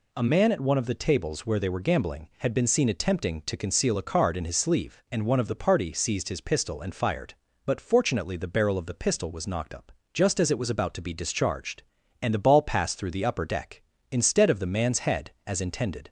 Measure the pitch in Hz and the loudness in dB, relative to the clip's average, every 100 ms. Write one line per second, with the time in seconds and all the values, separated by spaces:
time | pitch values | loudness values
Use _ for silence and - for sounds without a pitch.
0 | _ - 120 165 220 196 135 139 123 120 | _ -2 2 4 4 2 2 2 0 -2
1 | - 135 78 78 110 107 95 92 98 175 | 2 2 2 -6 0 0 2 0 2 2
2 | 87 73 76 _ 131 113 120 - 127 101 | 0 -4 -12 _ -2 0 0 2 2 2
3 | - 196 95 80 - - 101 - 127 98 | 0 0 0 -4 -6 -6 -2 0 0 0
4 | - 180 98 87 85 87 - 160 78 - | 0 2 2 0 -2 -2 0 0 -2 -14
5 | _ 120 107 131 110 110 - 180 87 - | _ -4 0 0 0 -2 2 2 2 -4
6 | - 98 - 92 - 147 - 80 87 - | -2 -2 -4 -8 -2 -2 -2 -6 -8 -2
7 | 113 67 64 - _ _ - 135 - 240 | -2 -2 -10 -18 _ _ -4 -4 2 2
8 | - 120 85 90 87 110 104 95 87 - | 2 -2 -2 -6 -2 2 2 0 -4 -4
9 | 202 - 82 82 98 87 76 - - - | -2 -2 -6 -6 -6 -6 -6 -12 -18 -20
10 | _ - 190 - 143 143 120 113 87 - | _ 0 2 2 0 0 0 -2 -2 -4
11 | 87 82 82 - 123 69 - - _ _ | -8 -6 -6 0 0 -2 -8 -14 _ _
12 | _ _ 123 107 135 147 - 104 87 - | _ _ -2 2 6 6 6 0 0 -2
13 | 95 90 113 - 80 85 - - _ _ | -4 -2 -2 -2 -4 -4 -6 -20 _ _
14 | _ 127 - - 208 107 90 101 123 123 | _ 0 2 4 4 4 0 0 0 0
15 | - 87 76 _ - 92 92 - 117 - | -2 -2 -6 _ -8 -4 -4 -2 -4 -4
16 | - | -10